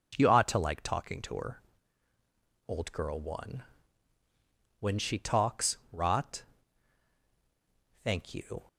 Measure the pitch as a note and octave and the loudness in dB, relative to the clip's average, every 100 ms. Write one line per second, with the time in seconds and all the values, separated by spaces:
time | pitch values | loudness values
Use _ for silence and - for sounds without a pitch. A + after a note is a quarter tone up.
0 | _ - C3+ A#2+ A2 G#2 D2+ D2 - E2+ | _ 4 8 8 6 2 0 -2 -4 -6
1 | - - - G1+ - - _ _ _ _ | -4 -10 -6 -6 -6 -10 _ _ _ _
2 | _ _ _ _ _ _ - E2 E2 - | _ _ _ _ _ _ -6 -6 -4 -4
3 | D2+ D#2 D2+ - - C3 - - _ _ | -4 -4 -6 -8 -8 -12 -14 -20 _ _
4 | _ _ _ _ _ _ _ _ G#2 G2+ | _ _ _ _ _ _ _ _ -2 -2
5 | - - - A2+ A2 - - - - E2 | -2 -4 2 2 2 0 -4 -4 -12 -2
6 | E2+ A2 - - - _ _ _ _ _ | 2 2 -2 -14 -18 _ _ _ _ _
7 | _ _ _ _ _ _ _ _ _ _ | _ _ _ _ _ _ _ _ _ _
8 | A#2+ F2+ - - - - - | -2 -2 -2 -12 -8 -10 -10